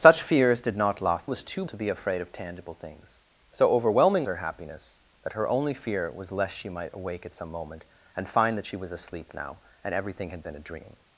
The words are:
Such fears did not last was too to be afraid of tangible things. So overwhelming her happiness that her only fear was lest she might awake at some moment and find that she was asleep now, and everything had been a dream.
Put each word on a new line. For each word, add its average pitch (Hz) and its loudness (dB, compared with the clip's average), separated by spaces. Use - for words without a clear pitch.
Such 160 10
fears 127 4
did 107 -2
not 101 2
last 87 0
was 131 -6
too - -8
to 110 -12
be 107 -2
afraid 92 -2
of 87 -10
tangible 87 -12
things. - -16
So - 6
overwhelming 123 4
her 92 -4
happiness 80 -10
that - -6
her 110 -2
only 143 0
fear 95 -4
was 92 -12
lest 95 -2
she - -10
might 85 -8
awake 90 -8
at 90 -12
some 82 -10
moment 80 -10
and 95 -6
find 113 2
that 95 -8
she - -8
was 92 -8
asleep 85 -10
now, 73 -10
and 95 -4
everything 95 -4
had 85 -12
been 80 -10
a 76 -16
dream. - -14